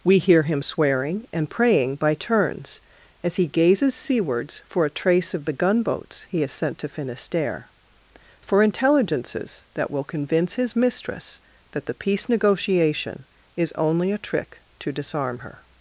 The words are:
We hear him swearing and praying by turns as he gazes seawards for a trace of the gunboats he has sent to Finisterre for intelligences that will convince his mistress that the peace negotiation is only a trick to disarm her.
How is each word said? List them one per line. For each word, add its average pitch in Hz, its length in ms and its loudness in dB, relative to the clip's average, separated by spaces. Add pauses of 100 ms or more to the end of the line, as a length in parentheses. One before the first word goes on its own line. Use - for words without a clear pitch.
We 190 140 6
hear 165 260 6
him 143 200 -2
swearing 147 720 0
and 160 180 -2
praying 147 460 2
by 156 180 2
turns 180 680 -2 (420)
as 175 120 -2
he 180 120 2
gazes 185 480 4
seawards 147 720 -2
for 170 160 0
a 147 60 -2
trace 180 440 0
of 147 100 -6
the 156 80 -2
gunboats 196 760 -2
he 170 120 -2
has 139 120 -2
sent - 260 -2
to 143 100 -6
Finisterre 131 800 -4 (720)
for 202 220 4
intelligences 214 1000 0 (100)
that - 160 -4
will 139 120 -4
convince 160 520 0
his 247 200 -2
mistress - 640 -2 (340)
that 143 120 -6
the - 80 -4
peace - 380 -2
negotiation 180 920 0 (320)
is 165 160 -2
only 165 380 0
a 208 60 -2
trick - 460 -6 (160)
to - 120 -6
disarm 139 500 -4
her. - 240 -16 (180)